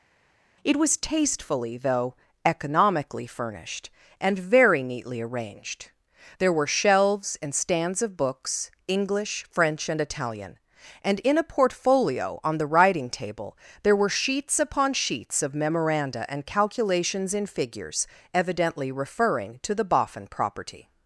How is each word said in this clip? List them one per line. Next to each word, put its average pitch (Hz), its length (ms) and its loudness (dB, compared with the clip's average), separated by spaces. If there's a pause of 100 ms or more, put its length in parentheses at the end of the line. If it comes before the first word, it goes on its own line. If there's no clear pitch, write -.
(640)
It 285 140 2
was 302 200 2
tastefully 135 800 -2
though 127 380 0 (300)
economically 160 840 2
furnished, 104 640 -10 (280)
and 196 200 0
very 190 420 6
neatly 123 400 -6
arranged. 117 720 -8 (480)
There 185 140 4
were 151 140 2
shelves 202 760 2
and 143 120 -6
stands 175 480 0
of 196 140 -6
books, - 540 -4 (160)
English, 202 640 -2
French, 156 380 0
and 156 120 -2
Italian; 113 580 -6 (440)
and 196 180 0
in 285 160 2
a 330 60 2
portfolio 220 1000 2
on 156 140 0
the 156 100 -2
writing 160 440 4
table 104 480 -10 (240)
there 208 140 6
were 202 120 2
sheets - 500 -2
upon 277 360 0
sheets - 480 -4
of 139 120 -4
memoranda 151 760 0
and 143 160 -8
calculations 196 880 0
in 208 100 -2
figures, 113 640 -6 (260)
evidently 165 580 0
referring 131 680 -2
to 208 140 -4
the 214 100 0
Boffin 120 420 0
property. - 640 -6 (160)